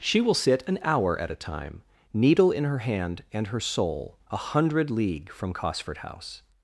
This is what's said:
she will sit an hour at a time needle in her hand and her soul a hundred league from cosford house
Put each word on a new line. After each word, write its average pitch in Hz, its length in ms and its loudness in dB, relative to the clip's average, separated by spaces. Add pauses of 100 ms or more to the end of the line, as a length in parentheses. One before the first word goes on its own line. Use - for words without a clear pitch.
she - 160 2
will 240 140 4
sit - 340 2
an 185 140 0
hour 110 380 2
at 82 100 -4
a - 60 -6
time 76 480 -8 (280)
needle 160 400 6
in 147 120 0
her 143 160 0
hand 95 520 -2
and 107 160 -4
her 113 120 -4
soul 82 580 -2 (140)
a 104 60 -6
hundred 156 520 0
league 98 420 -2
from 92 220 -6
cosford - 460 -6
house - 440 -14 (220)